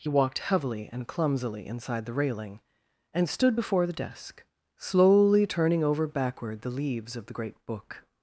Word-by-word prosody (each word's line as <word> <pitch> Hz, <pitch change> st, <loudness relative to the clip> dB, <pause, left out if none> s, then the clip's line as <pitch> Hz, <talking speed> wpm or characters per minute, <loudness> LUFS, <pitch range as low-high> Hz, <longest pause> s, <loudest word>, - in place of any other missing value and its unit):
He 150 Hz, -, -4 dB
walked 140 Hz, -2 st, +2 dB
heavily 125 Hz, -, -2 dB
and 125 Hz, 0 st, -8 dB
clumsily 125 Hz, -, -2 dB
inside 115 Hz, 0 st, -6 dB
the 120 Hz, -, -8 dB
railing, 110 Hz, -7 st, -3 dB, 0.5 s
and 175 Hz, 0 st, +1 dB
stood 245 Hz, -, +3 dB
before 200 Hz, -6 st, +1 dB
the 175 Hz, -, -5 dB
desk, -, -, -10 dB, 0.3 s
slowly 200 Hz, +2 st, +6 dB
turning 165 Hz, -2 st, +1 dB
over 150 Hz, +1 st, +1 dB
backward 125 Hz, -7 st, -4 dB
the 125 Hz, -, -6 dB
leaves 125 Hz, -3 st, -5 dB
of 115 Hz, -2 st, -10 dB
the -, -, -10 dB
great 110 Hz, -3 st, -7 dB
book. 110 Hz, -3 st, -10 dB
135 Hz, 170 wpm, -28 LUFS, 115-170 Hz, 0.5 s, slowly